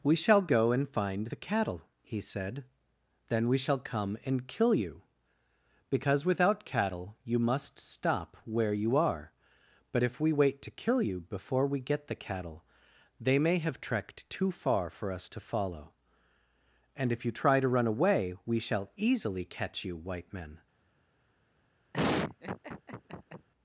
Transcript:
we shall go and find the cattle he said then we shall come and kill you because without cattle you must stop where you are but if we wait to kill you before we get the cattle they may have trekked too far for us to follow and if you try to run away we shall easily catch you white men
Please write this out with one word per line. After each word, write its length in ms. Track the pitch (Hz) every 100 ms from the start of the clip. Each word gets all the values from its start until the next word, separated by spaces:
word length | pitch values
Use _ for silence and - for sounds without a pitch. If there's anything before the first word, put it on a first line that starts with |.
we 120 | 139
shall 260 | 160 - 208
go 300 | 180 120 117
and 180 | 127 139
find 380 | - 101 95
the 120 | 110 -
cattle 460 | - 214 214 87 - _
he 180 | _ 107
said 440 | - 104 95 131 127 _ _ _ _ _ _
then 220 | 113 117
we 100 | 131
shall 220 | 131 135
come 360 | - 113 98 107
and 220 | 135 131 131
kill 260 | - 233
you 300 | 170 90 78 _ _ _ _ _ _ _ _ _
because 340 | 131 143 139
without 400 | 160 175 180 202
cattle 520 | - 123 98 90 92 -
you 160 | 117 120
must 400 | 117 135 - -
stop 560 | - - 170 117 82 -
where 280 | - 110 107
you 240 | 104 107 135
are 360 | 165 80 73 _ _ _ _ _ _
but 140 | 123
if 160 | 123 -
we 120 | 156
wait 300 | 147 143 135
to 80 | -
kill 320 | - - 254
you 220 | 143 92
before 440 | 85 98 - 131 139
we 140 | 139
get 280 | 127 147 -
the 60 |
cattle 520 | 113 - 95 87 78 _ _ _ _ _ _
they 200 | 117 139
may 200 | 160 180
have 220 | 156 135
trekked 480 | - 110 - - -
too 220 | - 190
far 400 | - 139 107 85
for 200 | - 101
us 200 | 92 -
to 100 | 104
follow 540 | - 113 95 82 76 _ _ _ _ _ _ _ _ _ _
and 160 | - 127
if 140 | 117
you 80 | 120
try 280 | 110 151 135
to 80 | 131
run 180 | 123 117
away 480 | 110 185 160 92 92
we 140 | - 117
shall 320 | - 104 98 -
easily 500 | 220 247 110 92 87
catch 360 | - 98 -
you 140 | 98 85
white 340 | 85 90 -
men 300 | 95 78 80 _ _ _ _ _ _ _ _ _ _ _ _ _ - - - - - 170 - 294 - - - _ 165 _ 156 _ _